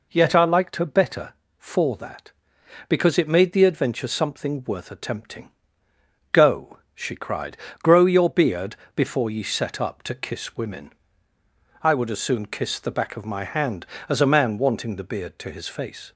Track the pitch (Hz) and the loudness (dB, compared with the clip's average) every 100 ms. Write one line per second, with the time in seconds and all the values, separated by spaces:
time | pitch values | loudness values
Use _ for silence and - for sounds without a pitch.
0 | _ 170 160 170 170 175 185 - 170 - | _ 2 4 6 4 2 0 -6 0 2
1 | 170 - - _ _ _ - - 151 98 | 2 -4 -12 _ _ _ -6 0 0 -2
2 | - - - _ _ _ _ - - 151 | -12 -16 -20 _ _ _ _ -20 -4 2
3 | 175 165 151 170 185 190 185 156 131 113 | 2 2 2 2 2 4 4 4 -4 -2
4 | 123 - 151 - 147 143 127 92 - 98 | -6 -2 -4 -4 -6 -6 -4 -6 -8 -12
5 | - 107 - - - _ _ _ _ _ | -8 -8 -10 -18 -18 _ _ _ _ _
6 | _ _ _ 170 147 73 65 - _ - | _ _ _ 6 6 4 -10 -20 _ -14
7 | - - - 82 73 - - - 165 175 | -12 -10 -6 -6 -6 -12 -20 -2 6 6
8 | 185 180 175 - 147 90 98 - - - | 8 4 4 2 2 0 -6 -10 -10 -4
9 | 135 143 113 110 101 - 110 - 113 - | -2 -2 -4 -4 -6 -4 -6 -4 -6 -6
10 | - 123 - 117 - - 110 80 73 _ | -10 -10 -8 -10 -10 -8 -8 -8 -14 _
11 | _ _ _ _ _ _ _ _ 160 143 | _ _ _ _ _ _ _ _ 0 0
12 | 117 104 - 120 104 - 123 - - 113 | -2 -4 -2 -2 -2 -6 -6 -4 -6 -4
13 | 113 - 104 98 95 156 143 98 - - | -6 -8 -8 -8 -6 -4 -4 -4 -12 -18
14 | - 135 139 151 123 104 135 113 117 95 | -6 2 4 4 2 0 -2 -2 -6 -8
15 | 92 107 85 - 95 80 - - 127 - | -6 -8 -8 -10 -12 -10 -10 -10 -10 -12
16 | - | -20